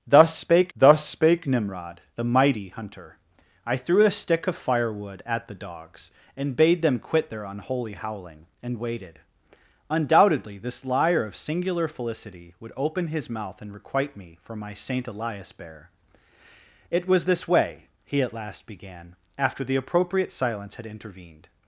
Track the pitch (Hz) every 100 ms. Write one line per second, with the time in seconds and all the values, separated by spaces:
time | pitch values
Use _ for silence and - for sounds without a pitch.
0 | - 143 165 - - 170 180 117 135 151
1 | - - 160 170 143 123 101 92 85 85
2 | _ - 120 127 143 117 95 113 104 -
3 | 82 - _ _ _ _ 117 127 - 190
4 | 208 - - 165 - 165 - 120 117 104
5 | 101 95 117 117 - 95 98 85 82 -
6 | - _ _ - 143 120 160 170 156 120
7 | - 160 156 110 101 101 - 131 113 95
8 | 110 104 90 76 80 _ 120 117 117 117
9 | 92 - _ _ _ _ _ _ _ 165
10 | 143 156 202 139 104 101 117 - 131 127
11 | 165 170 107 - - 165 180 170 165 -
12 | 120 110 104 87 87 _ 113 - 151 165
13 | 170 156 - 113 101 - 104 101 - 135
14 | 147 104 87 82 - 110 104 98 - 127
15 | 120 104 117 104 90 - 85 78 - _
16 | _ _ _ _ - - _ _ _ 175
17 | 180 185 156 180 - 170 95 76 _ _
18 | _ 139 123 110 107 - - 101 98 87
19 | 85 90 _ - 139 - 120 131 131 175
20 | 180 190 185 - 123 107 101 - 113 107
21 | 107 92 87 78 80 _